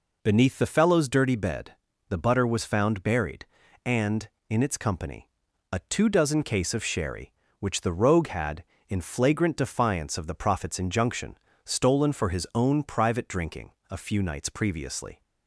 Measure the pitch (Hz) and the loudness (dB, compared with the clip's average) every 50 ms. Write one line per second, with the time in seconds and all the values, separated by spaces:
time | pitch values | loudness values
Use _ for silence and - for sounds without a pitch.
0 | _ _ _ _ _ 110 101 110 127 135 - - 123 - - 156 160 175 175 170 | _ _ _ _ _ 4 6 6 6 4 4 0 -2 0 4 4 4 6 6 4
1 | 151 123 127 135 135 127 127 107 95 92 73 58 58 - - _ _ _ _ _ | 2 2 2 2 2 2 0 0 -2 -4 -4 -4 -10 -14 -20 _ _ _ _ _
2 | _ _ 101 85 - 117 123 127 123 117 117 110 - - - 107 101 107 110 95 | _ _ -6 0 2 2 4 4 4 2 2 0 -2 -2 0 2 2 2 0 0
3 | - 107 113 123 104 76 - - - _ _ _ _ _ _ _ _ 123 123 117 | 0 0 0 0 -2 -4 -6 -12 -18 _ _ _ _ _ _ _ _ -2 0 0
4 | 107 104 107 110 107 - _ _ _ _ 110 110 131 147 - - - 113 95 - | 2 0 0 -2 -4 -8 _ _ _ _ 0 0 2 0 -2 -2 -2 -2 -2 -2
5 | 87 76 62 53 - _ _ _ _ _ _ _ _ _ - 92 _ _ - - | -6 -10 -10 -14 -18 _ _ _ _ _ _ _ _ _ -8 -8 _ _ 0 2
6 | 208 233 202 185 156 139 151 156 139 - 117 95 87 - - 110 - - - 90 | 2 4 4 4 2 4 2 -2 0 0 -2 -2 -2 -2 -4 -4 -4 -4 -4 -4
7 | 80 69 58 53 62 - _ _ _ _ _ _ 101 98 - - - 98 85 87 | -4 -4 -6 -10 -14 -18 _ _ _ _ _ _ -6 -6 -6 -2 -2 -2 0 2
8 | 110 135 160 170 156 - - 90 78 76 76 82 - _ _ _ _ _ 98 92 | 4 6 6 4 2 0 -6 -6 -4 -4 -6 -8 -12 _ _ _ _ _ -6 -6
9 | - - - - 123 139 151 147 170 170 147 - 135 - - - 120 113 98 85 | -6 -6 -2 0 2 2 2 2 0 -2 0 -2 -4 -4 0 0 0 0 0 -2
10 | 76 69 - - 78 80 85 _ - 107 95 - - 80 - - 92 92 87 113 | -4 -4 -6 -8 -6 -8 -10 _ 0 0 0 0 -2 -8 -6 -4 -4 -2 0 0
11 | 117 123 - - - 57 - _ _ _ _ _ _ - - - - 127 135 143 | 0 0 -2 -4 -10 -12 -14 _ _ _ _ _ _ -8 -4 2 4 4 4 4
12 | 147 147 139 - - 92 87 92 87 - - 117 120 135 143 151 143 - - - | 2 2 2 0 0 0 0 -2 -4 -2 0 2 2 4 2 2 0 -2 0 0
13 | 110 117 113 123 - _ - 92 82 76 - 65 53 - _ _ _ _ 95 - | 2 2 2 -2 -6 _ -4 -4 -4 -4 -8 -12 -16 -16 _ _ _ _ -12 -12
14 | - - 110 104 95 87 73 73 - - _ - 113 104 85 80 67 65 - - | -6 -2 -2 0 0 -2 -4 -6 -8 -10 _ -2 -2 -2 -2 -4 -8 -8 -10 -10
15 | - 50 50 _ _ _ _ _ _ | -10 -12 -16 _ _ _ _ _ _